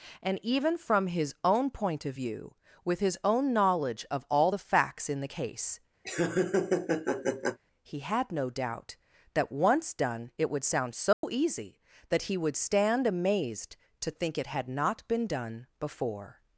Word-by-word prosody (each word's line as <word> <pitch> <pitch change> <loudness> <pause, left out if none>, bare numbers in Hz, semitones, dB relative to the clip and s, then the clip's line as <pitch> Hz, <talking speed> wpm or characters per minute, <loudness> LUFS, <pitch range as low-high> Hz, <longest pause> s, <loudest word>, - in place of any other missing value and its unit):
And 190 +1 -1
even 275 - +2
from 210 - +3
his 160 -6 -2
own 225 +10 +5
point 180 - -3
of 140 -2 -4
view, 125 -4 -7 0.3
with 175 0 0
his 190 -3 +1
own 245 +6 +3
knowledge 175 - +3
of 140 -1 -3
all 150 +5 +6
the 200 +1 -1
facts 185 - +2
in 140 -1 -2
the 140 - -4
case, 140 - -5 2.0
he 150 - -9
had 220 - -1
no 140 -6 -1
doubt 125 -2 -6 0.4
that - - +1
once 215 - +3
done 120 0 -3
it 160 - +1
would 145 -2 -3
sound 130 -5 +1
so 205 - +2
easy 305 +7 -2 0.3
that 170 -2 +2
he 195 - -2
would 155 -5 -1
stand 220 +5 +3
amazed 180 - 0 0.2
to 160 - -2
think 160 0 -4
it - - -2
had 130 -3 -4
not 145 - -1
been 230 0 +1
done 120 - -5
before. 115 -9 -6
170 Hz, 160 wpm, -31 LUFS, 135-205 Hz, 2.0 s, all